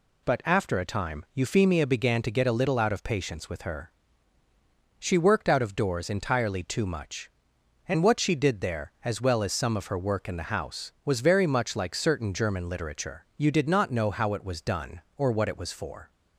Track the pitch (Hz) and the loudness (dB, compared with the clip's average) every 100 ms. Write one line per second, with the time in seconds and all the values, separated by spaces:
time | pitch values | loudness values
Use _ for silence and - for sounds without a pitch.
0 | _ _ - 123 156 185 - 98 90 110 | _ _ -2 0 2 0 2 -2 -2 -4
1 | 85 76 - - 131 196 196 175 139 127 | -4 -8 -8 -4 2 4 6 4 2 2
2 | 123 117 120 113 127 113 135 127 107 98 | 2 2 0 0 2 2 2 2 2 0
3 | - 107 - 80 - 87 95 76 80 _ | -2 -4 -4 -10 -10 -8 -6 -8 -12 _
4 | _ _ _ _ _ _ _ _ _ _ | _ _ _ _ _ _ _ _ _ _
5 | - 180 175 214 - 139 113 98 101 87 | 0 4 4 4 4 2 2 0 0 0
6 | - 101 - 127 110 95 85 - 98 80 | -4 -6 -2 0 0 -4 -4 -4 -2 -4
7 | 71 - - _ _ _ _ _ - 160 | -10 -14 -16 _ _ _ _ _ -4 2
8 | 196 240 - 151 143 104 95 80 71 _ | 4 4 0 2 2 2 -4 -4 -8 _
9 | 123 107 127 117 98 - 123 107 - 95 | -6 0 2 2 0 -2 0 -2 -2 -4
10 | 95 98 - 87 80 104 80 - - _ | -2 -2 -2 -8 -4 -4 -4 -10 -14 _
11 | - 123 143 190 180 131 113 110 90 - | -2 2 4 4 4 2 0 -4 -4 0
12 | 170 143 110 92 110 95 87 87 80 73 | 0 0 -2 0 0 0 -4 -6 -6 -8
13 | - - _ - 147 147 135 190 202 120 | -10 -12 _ 0 2 2 2 2 2 0
14 | 107 92 107 104 98 85 - 90 71 82 | 0 0 -2 -2 -4 -6 -2 -4 -4 -14
15 | _ - 135 107 101 85 90 - 78 101 | _ -2 0 2 -2 -4 -10 -10 -10 -12
16 | - _ _ | -18 _ _